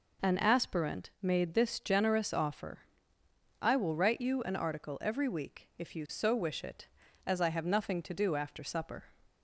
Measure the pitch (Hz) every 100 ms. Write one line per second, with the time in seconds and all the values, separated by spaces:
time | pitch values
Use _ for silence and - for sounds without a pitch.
0 | _ _ 190 180 208 247 - 180 151 165
1 | - _ 185 180 175 196 233 - - 196
2 | 220 220 208 - 151 - - - - _
3 | _ _ _ _ _ _ 208 269 175 156
4 | 196 - 247 262 190 190 160 151 - 139
5 | - 233 277 170 139 - - - 170 165
6 | 147 - 214 240 165 - - - - _
7 | - _ - 180 170 160 165 208 - 180
8 | - 180 202 147 147 - 131 165 - 117
9 | - _ _ _